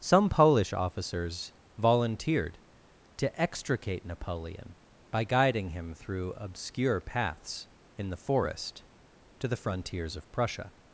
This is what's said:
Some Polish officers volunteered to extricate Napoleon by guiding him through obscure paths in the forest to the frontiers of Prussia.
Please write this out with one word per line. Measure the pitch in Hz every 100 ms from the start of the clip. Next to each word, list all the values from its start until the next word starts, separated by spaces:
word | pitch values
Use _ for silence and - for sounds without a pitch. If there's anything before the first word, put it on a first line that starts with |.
Some | - 185 208
Polish | - 156 131 95
officers | 98 92 - - 87 85 87 - - - -
volunteered | 117 120 117 110 - 156 80 - - - - - - -
to | - -
extricate | 165 - - 127 - 92
Napoleon | 87 85 - 85 82 85 - - - - -
by | 110
guiding | 113 127 135 113 92
him | 85 85
through | 78 - 92 90 -
obscure | 101 90 - - 131 95
paths | - 120 101 73 - - - - - -
in | 98
the | 90
forest | - 135 80 - - - - - - - - -
to | 123
the | 120
frontiers | 117 92 - 92 82 80
of | -
Prussia. | - 117 - 95 - -